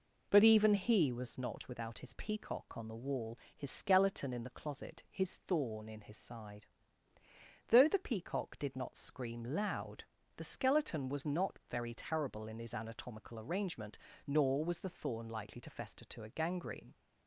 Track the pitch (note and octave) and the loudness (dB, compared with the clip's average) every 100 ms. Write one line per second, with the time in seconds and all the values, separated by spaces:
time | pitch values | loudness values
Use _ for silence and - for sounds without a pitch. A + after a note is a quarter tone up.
0 | _ _ _ G3+ A3 A3 G#3 G3+ - A3 | _ _ _ 8 8 8 6 4 4 4
1 | C#3 A#2+ B2+ - B2 - - B2 A2+ A2+ | 4 2 -4 -2 -4 -6 -8 -6 -6 -6
2 | C3 - - G#3+ - G#2 - A#2+ A2 A2+ | -8 -6 -4 -4 -4 -6 -6 -8 -6 -6
3 | C3+ C3+ A2+ A#2 - _ C#3 - - F#3 | -2 -2 -2 -8 -16 _ 0 0 4 4
4 | G3 - C#3+ B2 A#2 - D3+ C#3 G#2+ - | 4 0 -2 -4 -6 -6 -8 -6 -10 -12
5 | - - F#3+ - - E3 B2 A2 A2 A2 | -16 -2 -2 -2 2 2 2 -2 -8 -10
6 | - - - A#2 G#2+ G#2 - _ _ _ | -8 -6 -6 -6 -8 -10 -16 _ _ _
7 | _ _ _ - - - _ A#3 D4+ F#4 | _ _ _ -20 -20 -20 _ 8 8 4
8 | - G3+ - C3+ - - C#3 C3 B2+ - | 0 -2 0 -4 -4 -4 -4 -2 -6 -2
9 | - - A#2+ A#2 A#2 D#3+ G#3 B2 G#2+ G#2+ | -2 -2 -6 -4 -4 -2 -2 -4 -6 -10
10 | - _ _ - D#3+ - C4 D4+ D4 D3+ | -16 _ _ -6 -2 2 4 2 2 -2
11 | C3 C#3 D3+ D3 F#3 - _ B2 A#2+ A#2 | -2 0 0 0 0 -4 _ -4 -4 -6
12 | - D#3+ C#3+ A2 A2 A2+ A#2 A2+ A2+ A2 | -2 -2 -2 -4 -6 -6 -6 -4 -6 -8
13 | - A2 - A2+ A2+ F#3 G3 - G#2+ - | -10 -10 -10 -10 -4 -2 -2 -4 -8 -10
14 | - - - D3 C3+ C#3 D#3+ F3 F#3 - | -20 -14 0 4 4 2 0 -2 -6 -4
15 | C3 A2+ A2+ A2+ G2+ A#2+ - - G#2+ - | -4 -4 -4 -6 -6 -10 -10 -8 -6 -6
16 | - - A2 - E3 F3+ B2 - B2 - | -8 -10 -8 -2 -2 -2 -4 -8 -12 -20
17 | _ _ | _ _